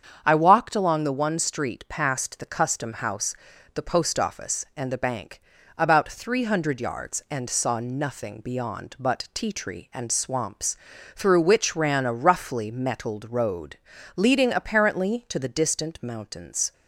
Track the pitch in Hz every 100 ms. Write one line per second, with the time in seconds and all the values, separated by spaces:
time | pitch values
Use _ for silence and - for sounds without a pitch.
0 | - - - 156 165 214 - 220 185 156
1 | 147 131 151 165 - - 139 - - -
2 | 143 127 - - - - 156 - 113 110
3 | 117 101 - - - - _ - - 175
4 | 156 - 95 - - - - - 131 127
5 | 127 113 - - _ _ _ - 160 156
6 | - - - 247 226 202 156 123 110 64
7 | 60 - _ 143 123 - 127 117 120 131
8 | 147 - 107 107 123 123 117 95 90 -
9 | 131 - - - 220 - - 92 - 127
10 | 117 - - 131 104 - - - - -
11 | - - 202 175 165 220 - 165 151 139
12 | 127 117 156 180 - 123 107 120 131 110
13 | 120 107 110 120 113 87 73 - _ -
14 | - - 220 269 247 214 - 220 214 -
15 | 190 240 _ 160 131 - 156 - 156 -
16 | 120 113 104 87 82 - - _